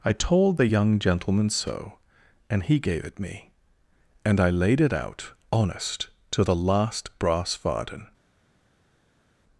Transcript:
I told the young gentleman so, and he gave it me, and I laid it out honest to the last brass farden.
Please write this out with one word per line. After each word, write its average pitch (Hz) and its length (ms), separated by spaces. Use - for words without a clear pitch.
I 110 100
told 180 440
the 135 120
young 107 340
gentleman 98 500
so, - 480
and 101 120
he 151 160
gave 90 240
it - 160
me, 90 340
and 101 160
I 90 120
laid 90 280
it 151 140
out 58 380
honest - 580
to - 120
the 92 140
last 98 640
brass 87 360
farden. - 540